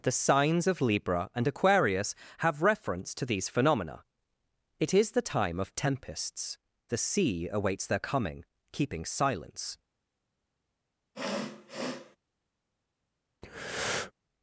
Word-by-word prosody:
The 130 - +2
signs 145 +6 +4
of 185 -4 +1
Libra 100 -6 +1
and 120 +3 0
Aquarius 140 - +4 0.2
have 165 -1 +1
reference 205 - +1
to 140 - -4
these 105 -7 -1
phenomena. - - +2 0.8
It 160 +4 +1
is 210 +2 +6
the 245 - +2
time 95 - -1
of 95 +1 -5
tempests. 140 -3 -3 0.3
The - - -2
sea 85 +1 +1
awaits 100 -2 -1
their - - 0
coming, 70 -1 -3 0.3
keeping 80 0 -3
silence. - - -2
125 Hz, 100 wpm, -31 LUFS, -, 0.8 s, is